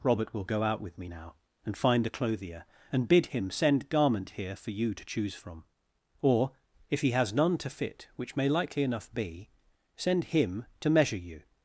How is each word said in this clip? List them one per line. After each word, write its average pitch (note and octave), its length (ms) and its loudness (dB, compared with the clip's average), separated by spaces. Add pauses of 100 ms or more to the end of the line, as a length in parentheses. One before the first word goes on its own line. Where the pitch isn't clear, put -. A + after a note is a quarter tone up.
Robert A2 300 2
will G#2+ 100 -4
go G#2+ 200 0
out G#2+ 180 -2
with G2 160 -10
me F2+ 120 -10
now, E2 280 -14 (300)
and G#2+ 120 -6
find A#2+ 300 4
a A2+ 40 -2
clothier, G2 560 -4 (260)
and B2+ 160 0
bid F3 200 6
him C3 220 -2
send C#3 400 2
garment C3+ 420 2
here F#2+ 240 -6
for - 160 -10
you G#2+ 220 -2
to - 120 -10
choose G#2 280 -4
from, E2 300 -14 (580)
or C3 300 4 (380)
if C#3+ 120 -2
he C3 100 2
has A#2+ 220 0
none D#3+ 240 2
to C3+ 120 -8
fit, - 460 -8
which B2 200 -8
may C#3 140 2
likely D#3 340 0
enough A#2+ 300 -2
be, F#2 360 -6 (460)
send F3+ 300 0
him A2+ 400 0 (140)
to D3+ 100 0
measure D3+ 280 4
you. E2+ 240 -12 (220)